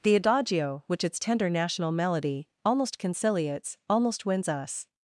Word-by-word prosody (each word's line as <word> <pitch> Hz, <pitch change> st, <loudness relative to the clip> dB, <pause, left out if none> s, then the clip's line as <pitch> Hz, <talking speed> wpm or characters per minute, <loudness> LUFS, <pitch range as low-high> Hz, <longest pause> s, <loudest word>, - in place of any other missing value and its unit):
"The 210 Hz, -1 st, +7 dB
Adagio, 185 Hz, -, +2 dB
which 180 Hz, 0 st, -1 dB
its 170 Hz, -1 st, -1 dB
tender 225 Hz, -5 st, +1 dB
national 170 Hz, 0 st, 0 dB
melody, 155 Hz, -4 st, -1 dB, 0.2 s
almost 250 Hz, +4 st, +2 dB
conciliates, 180 Hz, -6 st, -1 dB
almost 230 Hz, +2 st, +2 dB
wins 190 Hz, -2 st, 0 dB
us. 140 Hz, -4 st, -4 dB
180 Hz, 145 wpm, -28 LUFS, 160-215 Hz, 0.2 s, The